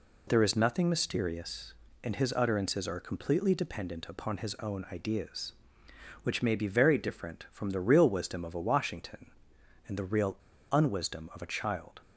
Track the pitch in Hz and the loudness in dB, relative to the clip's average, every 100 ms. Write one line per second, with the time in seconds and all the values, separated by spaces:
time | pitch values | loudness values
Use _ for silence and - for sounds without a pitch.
0 | _ - - 117 104 110 113 - 175 165 | _ -20 2 4 6 4 2 2 0 0
1 | - 90 87 85 85 - - - - - | -2 -2 -2 -4 -8 -12 -14 -20 -20 -8
2 | 120 101 127 127 117 104 98 101 92 87 | -6 -2 0 2 2 2 0 -2 -4 -6
3 | - 92 - 156 208 185 165 - 92 82 | -6 -6 0 0 2 0 -2 -6 -6 -8
4 | - - - 98 110 - 107 98 92 87 | -10 -8 -6 -4 -6 -6 -6 -6 -8 -8
5 | 110 110 82 - - - - - - - | -4 -4 -4 -10 -12 -14 -20 -20 -20 -20
6 | - - - - 117 110 104 104 143 135 | -20 -6 -4 0 0 0 0 4 6 4
7 | 110 - 85 82 - - 101 95 92 131 | -2 -6 -10 -10 -16 -8 -4 -2 6 8
8 | 120 95 - 90 85 87 90 135 - 85 | 8 4 -2 -6 -4 -4 0 0 0 -8
9 | - - - - - - - - - 101 | -14 -18 -20 -20 -20 -20 -20 -20 -8 -6
10 | 92 107 98 - - - - 147 151 98 | 0 2 2 -2 -18 -20 0 4 4 2
11 | - 82 80 - 87 - 110 90 - - | -4 -8 -10 -12 -8 -4 -4 -4 -8 -20
12 | - | -20